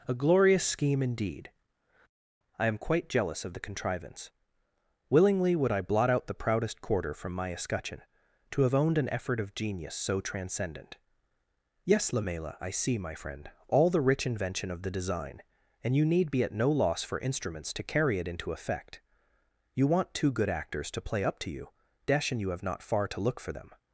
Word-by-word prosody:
a 125 - 0
glorious 180 +8 +6
scheme 140 -2 +2
indeed! 115 -7 -4 1.1
I 115 - +2
am 110 -1 +1
quite 165 +2 0
jealous 125 -5 0
of 95 - -7
the - - -10
contrivance. 95 -3 -6 0.8
Willingly 180 +3 +6
would 130 -7 +2
I 100 - +1
blot 105 +7 +3
out 125 - +2
the - - -6
proudest 115 -1 -1
quarter - - -1
from 90 - -8
my 90 0 -4
escutcheon, 85 - -5 0.5
to 140 - +2
have 130 +1 +3
owned 155 +3 +4
an 130 -5 +1
effort 120 -1 -2
of 100 -1 -7
genius 100 -9 -5
so 95 -1 -1
transcendent 95 -3 -6 0.9
Yes, 210 -5 +4
Lamela, 85 -10 -3
I 90 - -6
see, 120 +4 0
my 80 -5 -7
friend, 75 -1 -11 0.2
all 165 +3 +6
the 175 -2 +3
rich 135 0 +3
invention 95 -5 -3
of 90 0 -9
the 95 - -4
design, 95 +1 -5 0.4
and 120 +3 +1
you 150 +2 +5
need 170 0 +3
be 130 -2 +3
at - - -1
no 110 +6 +1
loss 135 - +2
for - - -5
instruments 85 - -4
to - - -6
carry 150 -9 +2
it 90 - -4
into 85 -1 -6
effect - - -6 0.7
You 135 +2 +3
want 175 +5 +2
two 145 -3 +2
good 110 -4 0
actors 80 -5 -4
to - - -5
play - - -3
up - - -1
to - - -6
you; - - -10 0.4
dash 145 0 +2
and 120 - -2
you 95 - -3
have 90 +1 -5
not 90 -2 -4
far 105 -2 0
to - - -7
look - - 0
for - - -8
them. - - -12
115 Hz, 195 wpm, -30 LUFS, 95-140 Hz, 1.1 s, glorious